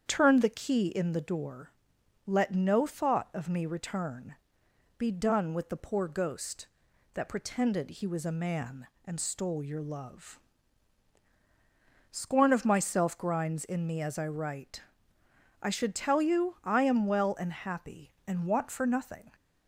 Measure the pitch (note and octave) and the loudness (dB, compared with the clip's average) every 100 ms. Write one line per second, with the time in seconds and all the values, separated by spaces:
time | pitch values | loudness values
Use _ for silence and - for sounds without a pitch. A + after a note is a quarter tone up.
0 | - - C#4+ C4+ A3 - - B3+ F#3+ - | -4 6 8 8 4 0 0 2 2 0
1 | F3 E3 D3+ E3+ C#3+ B2+ C#3+ _ _ _ | 0 0 -2 -4 -4 -10 -18 _ _ _
2 | _ _ - G3 G3 F#3 F#3 G#3+ D4 - | _ _ 0 2 2 2 4 4 2 0
3 | C#4+ G#3+ - - D#3+ F3 D#3+ E3 - G3 | 2 2 0 -8 -4 -2 -2 -6 -6 -4
4 | E3+ B2 - - _ _ _ _ _ _ | -4 -8 -14 -20 _ _ _ _ _ _
5 | A#3 F3+ G#3+ A3 E3+ E3 - E3+ - G3+ | -4 0 2 2 0 -4 -4 -10 -4 -2
6 | F3+ D3+ F3 - - - - _ _ _ | -2 -2 -2 -4 -10 -12 -16 _ _ _
7 | _ - - G3+ - - B3 F#3+ C#3 E3 | _ -8 -6 -6 -6 0 0 0 -4 -6
8 | G3 F3 E3+ D#3+ F3 E3 A#2+ C3+ A#2+ _ | -4 -2 -2 -2 -2 -2 -4 -10 -18 _
9 | - E3 - - F#3 D#3 C#3+ D3+ D3 D3 | -10 -6 -6 -4 -4 -2 -4 -6 -6 -8
10 | B2+ - - - _ _ _ _ _ _ | -10 -16 -20 -20 _ _ _ _ _ _
11 | _ _ _ _ _ _ _ _ _ _ | _ _ _ _ _ _ _ _ _ _
12 | _ - - C4 C4+ B3+ A3 G3 - F#3+ | _ -14 0 6 6 6 4 2 2 2
13 | E3+ - F3 E3 D#3+ D#3+ - F3+ E3 D#3+ | 2 0 -2 0 -2 -4 -4 -4 -2 -2
14 | D3+ D3+ D#3 D3+ D3+ C#3 C3 - - _ | -4 -4 -4 -4 -4 -6 -12 -18 -20 _
15 | _ _ _ _ _ _ G3+ - A#3 - | _ _ _ _ _ _ -4 0 -2 -2
16 | - C#4+ D#4 F4 F4 - - A3+ C4+ A#3+ | 2 4 4 2 0 -4 0 4 6 4
17 | G3+ G3+ G3 - F3 E3 G3 F3 - E3 | 4 2 2 0 -6 -6 -8 -8 -10 -16
18 | D3 _ - F3+ E3+ A3+ C#4 - B3+ B3+ | -18 _ -6 -2 0 0 -2 -2 0 0
19 | - - - _ _ _ | -2 -16 -16 _ _ _